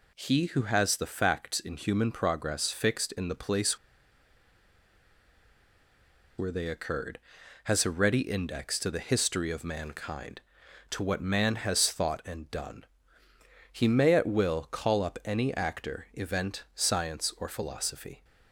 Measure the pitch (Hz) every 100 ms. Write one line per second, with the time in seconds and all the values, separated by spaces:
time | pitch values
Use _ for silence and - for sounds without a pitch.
0 | _ - - 139 170 143 107 104 101 -
1 | - - 98 78 - - 82 85 - 104
2 | 113 - 92 80 80 73 - - 110 -
3 | - - 90 90 - 101 104 - _ _
4 | _ _ _ _ _ _ _ _ _ _
5 | _ _ _ _ _ _ _ _ _ _
6 | _ _ _ - 95 87 82 80 - 76
7 | - - - - - - - 104 95 82
8 | 104 123 - 98 85 73 - - 98 80
9 | - 123 - 95 82 80 85 78 78 -
10 | - 73 - - _ _ - - - -
11 | 98 98 92 101 110 113 107 90 - -
12 | 82 78 - 82 76 82 69 - - _
13 | _ _ _ _ - - - - 113 120
14 | 147 170 - 107 92 80 78 - 110 107
15 | 90 - - 107 131 - 82 - - -
16 | - - 95 95 95 - - - - 92
17 | 82 78 - - 82 - 76 - - -
18 | - - _ _ _